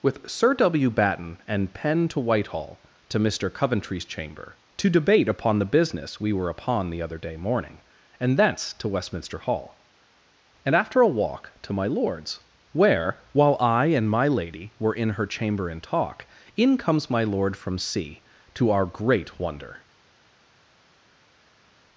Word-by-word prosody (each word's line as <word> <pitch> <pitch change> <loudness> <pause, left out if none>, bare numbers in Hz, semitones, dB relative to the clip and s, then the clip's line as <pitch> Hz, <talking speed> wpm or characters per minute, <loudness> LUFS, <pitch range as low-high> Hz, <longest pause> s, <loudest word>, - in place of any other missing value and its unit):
With 135 -1 -1
Sir 240 +4 +4
W. 160 - +4
Batten 95 -5 -1
and 100 -3 -3
Pen 155 +10 +1
to 160 -2 -4
Whitehall 115 -5 -2 0.3
to - - -1
Mister 105 -2 0
Coventry's 100 -9 -2
chamber, 75 -3 -11 0.2
to 200 - +3
debate 175 +4 +5
upon 110 -2 +1
the 100 -1 -2
business 160 +2 +1
we 105 0 -1
were 90 -3 -2
upon 95 +2 -2
the 85 0 -6
other 80 0 -8
day 80 0 -9
morning, 110 +8 -4 0.4
and 125 +1 +2
thence 210 +6 +2
to - - -6
Westminster - - -6
Hall. - - -6 0.7
And - - +3
after 255 - +4
a 240 - +8
walk 195 - -2
to - - -7
my 95 -1 -1
Lord's; - - -2 0.3
where, - - +3
while 145 0 +6
I 120 +3 +4
and 130 -10 +2
my 115 +6 +3
Lady 100 - -3
were 110 0 0
in 110 -1 -2
her 105 - -1
chamber 105 -3 -3
in 80 0 -10
talk, 80 - -3 0.3
in 255 +4 +5
comes 155 - 0
my 115 -2 +2
Lord 100 -2 0
from 95 -2 -6
sea, 90 - -5 0.3
to 115 -3 +3
our 100 -2 +2
great 85 - 0
wonder. 75 - -8
110 Hz, 160 wpm, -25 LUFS, 95-140 Hz, 0.7 s, a